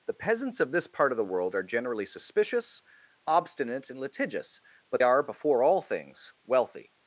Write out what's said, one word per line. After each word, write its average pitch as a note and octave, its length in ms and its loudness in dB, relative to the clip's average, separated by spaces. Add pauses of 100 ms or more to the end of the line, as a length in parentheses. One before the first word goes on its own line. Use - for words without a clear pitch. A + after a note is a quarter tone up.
The - 60 -4
peasants A#3 460 -2
of C#3+ 120 0
this E3 160 0
part C#3 240 2
of A#2+ 60 -2
the A2+ 60 0
world F2+ 320 0
are F#2+ 80 0
generally A#2 420 -2
suspicious, - 760 -2 (460)
obstinate, C#3 640 0
and C3 100 -12
litigious, C#3+ 640 -6 (280)
but - 120 0
are, B2+ 200 6
before B2+ 400 2
all E3 200 4
things, C#2+ 520 -8 (100)
wealthy. A#2 480 0 (140)